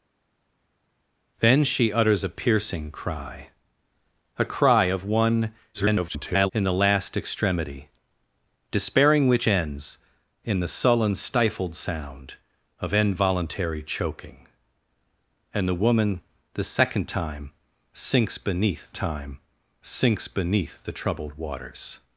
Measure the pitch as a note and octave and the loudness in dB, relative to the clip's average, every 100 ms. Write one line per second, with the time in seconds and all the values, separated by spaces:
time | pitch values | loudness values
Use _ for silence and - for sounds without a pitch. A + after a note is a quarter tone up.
0 | _ _ _ _ _ _ _ _ _ _ | _ _ _ _ _ _ _ _ _ _
1 | _ _ _ _ A2+ C3+ D3 - A2+ G#2+ | _ _ _ _ 4 6 2 2 2 4
2 | A2 G2+ F2+ - - G#2+ - E2+ D2+ - | 4 2 0 -2 2 2 0 -6 -6 -8
3 | - D#2 D2 - - _ _ _ _ _ | -6 -6 -8 -12 -16 _ _ _ _ _
4 | _ _ _ - A#2 - C#3 A#2 F#2 F#2 | _ _ _ -4 -4 4 6 6 4 0
5 | G2 A2 A2+ A2+ A2+ - _ - G2+ G#2 | 0 2 2 2 -2 -6 _ -2 2 2
6 | F2 D#2+ - F#2 G2 A2 F#2+ F#2 G2 G2+ | 0 -6 -2 2 2 2 0 4 4 2
7 | - G2+ - - G2+ F2 D2 C#2 C#2 _ | 0 -6 -6 -2 0 0 -2 -8 -16 _
8 | _ _ _ _ _ _ _ G#2 - C3 | _ _ _ _ _ _ _ -2 0 4
9 | C#3+ D3+ C3 B2 - F#2+ D#2 C#2+ - - | 4 4 4 4 2 2 0 -6 -10 -14
10 | _ _ _ _ - F#2+ F2 - C3 A#2+ | _ _ _ _ -4 -2 -2 2 2 4
11 | G#2+ G2 - B2 A2+ - F2+ D#2+ - D#2+ | 2 0 -2 0 0 -2 -6 -4 -6 -6
12 | C#2+ C2+ C2+ - _ _ _ _ F2+ G#2 | -8 -12 -16 -20 _ _ _ _ -2 2
13 | G#2 F2+ F#2+ F#2 D#2+ - F2 D#2 D2+ - | 2 2 2 2 -2 -4 -4 -4 -6 -4
14 | E2 D2+ D#2+ D#2+ - _ _ _ _ _ | -4 -4 -16 -20 -20 _ _ _ _ _
15 | _ _ _ _ _ G#2+ F#2 F2 A2+ A2+ | _ _ _ _ _ -2 -2 2 2 2
16 | G#2 F#2 _ _ _ - G2 - B2+ G#2 | 0 -2 _ _ _ -6 -2 0 0 0
17 | F2 G2 D#2+ D2 C#2+ _ _ _ _ - | -2 -4 -4 -8 -12 _ _ _ _ -6
18 | - C3 A2 - - F2+ G#2 D#2+ - - | 0 2 2 -2 -4 0 0 -2 -10 -6
19 | F2+ D2+ C#2+ C#2 _ _ _ _ - - | -4 -4 -8 -14 _ _ _ _ -10 0
20 | B2 G#2+ - G2 F2 G2+ D#2+ - - D#2 | 0 0 -4 -4 0 0 -2 -8 -10 -4
21 | G#2 E2 D2+ D2 D#2+ C2+ B1+ - - - | -4 -4 -8 -8 -8 -8 -10 -12 -12 -14
22 | _ | _